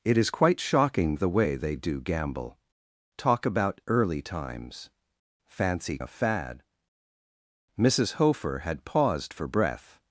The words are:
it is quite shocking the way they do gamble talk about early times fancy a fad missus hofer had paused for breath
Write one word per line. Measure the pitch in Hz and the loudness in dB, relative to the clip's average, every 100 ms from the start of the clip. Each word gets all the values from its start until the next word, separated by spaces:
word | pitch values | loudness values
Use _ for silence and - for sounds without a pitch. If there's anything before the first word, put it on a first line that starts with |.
it | 110 117 | 4 4
is | 110 | 2
quite | - 160 180 | 4 4 4
shocking | - 147 139 - 80 76 | 2 2 4 2 2 2
the | 92 | 2
way | 95 78 67 | 2 0 0
they | 76 73 | -4 -2
do | 85 69 | -4 -4
gamble | 65 80 73 65 62 _ _ _ _ _ _ - | -2 -2 -2 -6 -10 _ _ _ _ _ _ -4
talk | 135 120 | 0 2
about | 131 98 98 - - | 0 0 -2 -4 0
early | 117 101 76 | 2 2 -2
times | - 90 67 60 62 - - _ _ _ _ _ _ | -4 -8 -6 -10 -12 -14 -20 _ _ _ _ _ _
fancy | - 95 87 - 69 | -2 -2 0 -4 -6
a | 67 | -8
fad | - 117 107 64 62 _ _ _ _ _ _ _ _ _ _ _ | -2 -2 -2 -6 -12 _ _ _ _ _ _ _ _ _ _ _
missus | - 120 127 110 - | 2 4 4 0 2
hofer | 156 147 76 69 | 2 2 -4 -6
had | 82 80 | -6 -8
paused | - 151 135 76 - | -2 0 0 0 -6
for | - 73 | -8 -2
breath | 107 85 58 - _ _ | 0 0 -2 -14 _ _